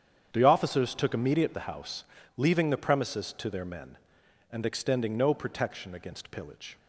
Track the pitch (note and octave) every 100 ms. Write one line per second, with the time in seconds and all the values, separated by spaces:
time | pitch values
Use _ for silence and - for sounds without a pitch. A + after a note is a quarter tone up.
0 | _ _ _ A2+ C3 D#3+ D#3 C#3 B2 -
1 | C#3+ A#2 B2+ D3+ D#3+ - - D2+ - -
2 | - - - - D3 E3+ D#3+ C3+ - C#3
3 | A#2+ G#2+ F#2+ - A2 F#2 F2+ E2+ C2 -
4 | _ _ _ _ _ A#2 A2 - - B2+
5 | A2+ A2 C#3 C#3+ B2 - A#2 - F#2+ F2
6 | F2+ - - - D2 - - -